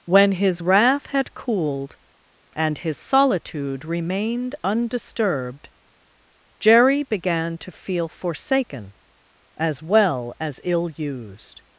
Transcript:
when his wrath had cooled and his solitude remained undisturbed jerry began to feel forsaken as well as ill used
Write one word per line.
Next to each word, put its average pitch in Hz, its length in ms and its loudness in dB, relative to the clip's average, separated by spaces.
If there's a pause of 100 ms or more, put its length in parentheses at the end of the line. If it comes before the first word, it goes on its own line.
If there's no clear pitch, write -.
when 196 280 6
his 180 300 0
wrath 220 460 2
had 269 260 -2
cooled 147 600 -2 (580)
and 156 240 0
his 160 180 -4
solitude 156 880 0
remained 202 800 -4
undisturbed 196 1040 -2 (920)
jerry 254 460 6
began 165 540 -2
to - 140 -12
feel 170 360 -4
forsaken 156 880 -4 (640)
as 160 240 -2
well 160 580 2
as 151 240 -6
ill 175 260 0
used 131 720 -8 (160)